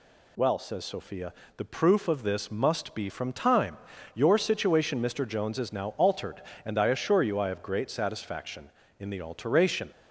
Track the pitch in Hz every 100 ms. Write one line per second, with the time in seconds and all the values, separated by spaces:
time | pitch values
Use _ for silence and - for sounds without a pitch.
0 | _ _ _ - 127 98 - 98 - 92
1 | - 95 90 - - - 107 - 165 202
2 | - 147 104 104 - 107 135 165 - -
3 | 98 - 127 - 247 247 101 76 - -
4 | - 113 147 208 - 220 190 160 147 127
5 | 120 - 123 107 107 110 117 101 101 -
6 | 185 185 90 - - - - 107 107 135
7 | - 202 117 101 98 92 - 98 127 -
8 | 104 104 - 82 - - 71 _ _ _
9 | 98 98 80 85 117 139 185 - 82 -
10 | _